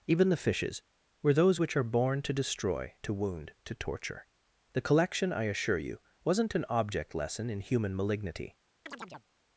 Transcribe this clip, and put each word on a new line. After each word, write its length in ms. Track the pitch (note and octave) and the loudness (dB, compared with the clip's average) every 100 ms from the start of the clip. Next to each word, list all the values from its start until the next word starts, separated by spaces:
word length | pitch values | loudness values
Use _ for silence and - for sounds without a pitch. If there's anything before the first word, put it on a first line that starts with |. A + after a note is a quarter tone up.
| - | 2
Even 220 | E3 F#3+ | 4 6
the 80 | D#3 | 4
fishes 440 | A#2 F#2+ - - _ _ _ _ | 2 0 -4 -6 _ _ _ _
were 120 | D3 | 4
those 280 | C#3+ F#3 F3 | 6 6 4
which 160 | E3 C#3+ | 2 2
are 60 | |
born 400 | A#2 A#2+ B2+ C#3 | 2 2 2 0
to 100 | C#3 | -2
destroy, 640 | C#3 C3 - G2+ C#2 C2 _ | -2 -2 -2 -2 -2 -4 _
to 100 | - | -6
wound, 400 | G2+ G2+ E2+ D2 _ | -2 -2 -4 -12 _
to 100 | - | -14
torture. 520 | A2+ - C#2 - - - _ _ _ _ | -8 -6 -6 -8 -12 -16 _ _ _ _
The 80 | C3 | -6
collection, 520 | - D3 F3+ - F#3 | 2 2 2 -2 -2
I 120 | E3+ | -2
assure 340 | A2 G2 - F2 | -2 -2 0 0
you, 200 | C2+ A1 _ _ | -2 -8 _ _
wasn't 300 | - G3 A3+ | 0 0 0
an 100 | F3+ - | -2 0
object 460 | A#2 G#2+ F2+ D2+ | 0 0 -2 -4
lesson 360 | D#2+ D2 - A#2+ | -4 -4 -6 -6
in 100 | G2+ | -6
human 360 | - A#2+ G2+ F#2+ | 0 0 0 0
malignity. 600 | G2+ G#2 G2+ - - _ _ _ - C4+ G#3 C#3+ _ _ _ | 0 -2 -4 -8 -12 _ _ _ -18 -14 -14 -16 _ _ _